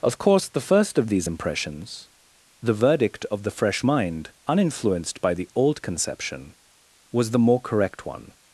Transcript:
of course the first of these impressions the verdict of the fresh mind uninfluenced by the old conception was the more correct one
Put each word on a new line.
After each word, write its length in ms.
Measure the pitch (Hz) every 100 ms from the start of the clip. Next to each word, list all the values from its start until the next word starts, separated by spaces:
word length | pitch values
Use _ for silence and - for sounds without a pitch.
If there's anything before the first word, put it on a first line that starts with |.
of 160 | 127 -
course 300 | 202 196 -
the 140 | 147
first 360 | - 202 208 -
of 100 | 110
these 200 | 98 85
impressions 800 | 82 87 73 - 76 - - - _ _ _ _ _
the 100 | 113
verdict 540 | 104 123 156 107 - -
of 180 | 104
the 80 | 104
fresh 320 | - 107 -
mind 480 | 123 147 92 80 73 _ -
uninfluenced 760 | 175 175 - 110 90 82 -
by 120 | 92
the 160 | 87 90
old 260 | - 135 147
conception 760 | - 85 - - - 67 69 - _ _ _ _ _
was 180 | 120 113
the 80 | 120
more 220 | 117 123
correct 440 | - 107 98 -
one 300 | - 64 - _ _